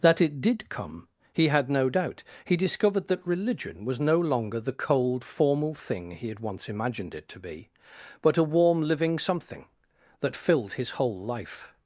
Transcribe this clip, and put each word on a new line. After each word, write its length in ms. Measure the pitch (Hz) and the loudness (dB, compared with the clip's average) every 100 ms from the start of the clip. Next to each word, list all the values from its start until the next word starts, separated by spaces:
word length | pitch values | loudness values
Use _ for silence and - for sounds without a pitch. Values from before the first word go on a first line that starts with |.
That 180 | 170 170 | 6 6
it 200 | 160 143 | 2 2
did 280 | 190 233 - | 0 0 -6
come 380 | - 85 85 - _ _ | -10 -8 -12 -16 _ _
he 140 | - 156 | 0 4
had 220 | 147 131 | 4 2
no 200 | 139 131 | 2 2
doubt, 340 | 185 165 - - - | 0 -2 -6 -18 -20
he 140 | - 175 | -2 0
discovered 500 | 185 - 208 196 160 | 0 2 2 2 -2
that 180 | 180 | -4
religion 600 | 175 175 214 185 - 82 | -2 -2 -2 -4 -6 -8
was 140 | 110 131 | -6 0
no 200 | 147 165 | 2 2
longer 400 | 170 127 107 113 | 2 0 0 -4
the 140 | 113 | -4
cold 500 | - - 139 127 127 | -6 0 2 2 -2
formal 500 | - - 143 147 151 | -8 2 2 4 0
thing 380 | 156 - 101 87 | -6 -6 -6 -6
he 160 | 85 117 | -8 -8
had 140 | 107 | -6
once 260 | 110 95 - | -6 -8 -8
imagined 480 | 104 120 113 90 | -4 -4 -4 -8
it 140 | 78 - | -10 -14
to 100 | 95 | -14
be, 300 | 90 80 - _ _ - - - | -12 -14 -16 _ _ -20 -20 0
but 160 | 160 170 | 2 4
a 60 | |
warm 380 | 156 165 170 170 | 2 4 4 4
living 360 | 156 151 160 160 | 0 0 0 0
something 500 | - 175 - - - _ _ _ _ _ | -2 -4 -6 -16 -16 _ _ _ _ _
that 160 | 139 | -4
filled 380 | - - 156 101 | -2 2 2 2
his 180 | - 123 | -6 -6
whole 260 | - 127 95 | -2 -2 -2
life. 560 | 104 120 92 - - _ | -8 -8 -10 -16 -20 _